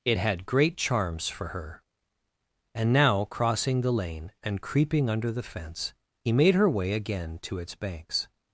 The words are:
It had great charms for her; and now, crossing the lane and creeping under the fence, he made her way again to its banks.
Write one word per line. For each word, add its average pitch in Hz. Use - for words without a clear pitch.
It 117
had 92
great 151
charms 90
for -
her; 82
and 113
now, 120
crossing 120
the 123
lane 85
and 101
creeping 147
under 113
the 117
fence, -
he 117
made 160
her 190
way 95
again 95
to -
its 87
banks. -